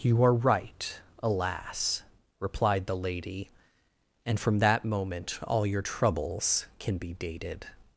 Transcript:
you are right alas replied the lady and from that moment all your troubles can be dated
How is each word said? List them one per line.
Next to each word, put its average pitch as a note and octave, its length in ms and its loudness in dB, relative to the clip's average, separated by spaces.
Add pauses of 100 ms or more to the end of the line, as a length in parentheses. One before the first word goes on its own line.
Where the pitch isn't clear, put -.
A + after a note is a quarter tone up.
you A#2+ 200 6
are B2 100 8
right A#2 640 0 (200)
alas F#2 800 -2 (380)
replied G2 480 0
the F#2+ 80 -2
lady F#2 560 -6 (760)
and A2+ 140 0
from G#2+ 180 2
that G#2+ 300 4
moment F#2+ 580 -4
all G#2+ 220 0
your G2 160 0
troubles - 880 0 (100)
can G2 200 -2
be E2+ 160 -6
dated E2+ 520 -8 (300)